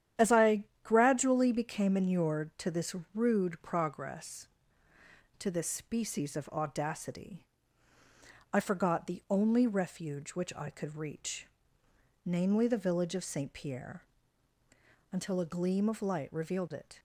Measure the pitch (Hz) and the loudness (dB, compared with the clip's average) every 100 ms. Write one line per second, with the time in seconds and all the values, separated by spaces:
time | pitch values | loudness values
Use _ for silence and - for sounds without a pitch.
0 | _ - 226 233 220 214 - _ - 226 | _ 2 6 8 8 4 -2 _ 4 6
1 | 254 254 262 254 254 226 233 - 196 190 | 8 6 4 4 4 2 -4 0 2 2
2 | 185 180 160 151 156 - 190 165 165 185 | 2 2 2 0 -4 -6 -4 -2 -4 -8
3 | 160 214 240 220 180 165 - 175 156 143 | -8 0 2 2 0 -4 -4 -2 -2 -4
4 | 135 - - - - _ _ _ _ _ | -10 -10 -14 -16 -18 _ _ _ _ _
5 | - - _ _ 202 175 160 - - 233 | -20 -20 _ _ -4 -4 -4 -8 -6 -6
6 | 214 - 143 151 - - 151 - 147 156 | -4 -4 -4 -6 -6 -6 -4 -4 -4 -6
7 | - - - 175 _ _ _ _ _ _ | -10 -12 -14 -16 _ _ _ _ _ _
8 | _ _ - - _ 202 - 185 185 165 | _ _ -20 -20 _ 0 0 0 2 0
9 | - 180 _ 196 214 233 247 196 180 - | -4 -10 _ 0 4 4 4 2 -2 -6
10 | 160 143 143 180 180 - 147 - 151 151 | -8 -8 -8 -6 -6 -6 -10 -8 -10 -8
11 | 151 - - - - _ _ _ _ _ | -10 -8 -10 -10 -14 _ _ _ _ _
12 | _ _ 180 175 185 208 233 233 185 175 | _ _ -2 0 2 2 2 2 2 0
13 | 175 185 - - 139 - 151 123 - - | 0 -4 -4 -6 -6 -8 -8 -8 -10 -16
14 | _ _ _ _ _ _ _ _ _ _ | _ _ _ _ _ _ _ _ _ _
15 | _ 185 - 185 170 175 180 190 214 220 | _ -6 -2 -2 -2 -2 0 2 0 0
16 | 196 175 135 160 160 185 175 135 - - | -2 -4 -4 -6 -4 -4 -4 -8 -14 -20